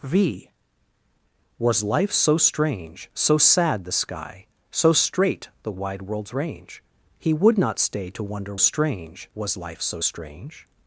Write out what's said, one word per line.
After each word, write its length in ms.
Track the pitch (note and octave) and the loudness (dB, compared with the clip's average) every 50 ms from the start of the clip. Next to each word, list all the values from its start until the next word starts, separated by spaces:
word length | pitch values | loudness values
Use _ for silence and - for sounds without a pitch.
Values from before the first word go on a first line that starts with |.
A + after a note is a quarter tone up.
| - | -4
V. 460 | C3 D3 G3 G#3 C#3+ G2 - - _ _ _ _ _ _ _ _ _ _ _ _ _ _ _ _ _ _ _ _ _ _ _ | 2 2 4 4 4 0 -4 -12 _ _ _ _ _ _ _ _ _ _ _ _ _ _ _ _ _ _ _ _ _ _ _
Was 240 | A#2 A#2+ A2+ - G#2+ | 0 2 2 2 0
life 280 | G2+ A2+ C#3+ F#3+ G3+ | 0 0 0 0 0
so 240 | - - - D#3 D3+ | 0 2 2 2 4
strange, 760 | D#3 - - - - D3+ D#3 A#2+ F#2+ E2 D#2+ D2+ - - _ _ | 4 2 2 2 0 -2 -2 -2 -6 -8 -12 -14 -18 -20 _ _
so 240 | - - - D3+ | -4 2 4 4
sad 480 | D3+ - - - F3+ F3 D#3+ B2 G2+ F2 | 6 6 4 4 4 4 2 0 -2 -2
the 60 | F2+ | -4
sky, 560 | - - - - F2+ D#2+ D#2 D#2 E2 - - _ _ _ _ _ | -4 -4 -4 -4 -8 -10 -10 -12 -14 -16 -20 _ _ _ _ _
So 220 | - - - E3 E3 | -4 4 4 6 6
strait 560 | - - - - - F#3+ F#3 G#2 - - - _ _ | 4 2 0 0 2 2 2 0 -4 -8 -18 _ _
the 100 | _ A#2 | _ -8
wide 300 | F#2+ F#2 G2 G2 G2 F#2+ | -6 -4 -6 -6 -6 -6
world's 320 | G2 F#2 G#2+ G#2+ G#2+ - - | -6 -6 -6 -6 -6 -6 -6
range, 500 | C3 D#3 E3 F#2+ D2 - - - - _ _ _ _ _ _ _ _ | -4 -4 -4 -8 -12 -14 -18 -20 -20 _ _ _ _ _ _ _ _
He 140 | - D#3+ D#3 | 0 0 2
would 260 | D3+ F3+ A3 A3+ G#3+ | 6 6 6 6 6
not 180 | C#3+ A2+ G2+ | 2 2 0
stay 320 | - - - - G#2 F#2+ F2+ | -2 -4 -4 -4 -6 -6 -6
to 120 | - - G#2+ | -6 -8 -6
wonder 320 | G2 G#2 G2+ G2 G2 G2+ | -6 -4 -6 -6 -6 0
strange 760 | G2 - - - - D3+ D#3 A#2 F#2 E2 D#2+ F2 - - _ _ | 2 2 2 4 2 0 0 0 -4 -8 -12 -14 -18 -20 _ _
Was 220 | G#2+ G#2+ G2+ - | -6 -6 -6 -4
life 240 | F#2+ F2 E2+ E2 - | -6 -8 -10 -8 -8
so 220 | - - - E2+ | -8 -6 -4 -4
strange? 680 | - - - - D#2+ D2 D2 E2 G#2+ D3+ - - - _ _ _ _ | -4 -4 -4 -6 -12 -10 -12 -12 -14 -14 -14 -18 -20 _ _ _ _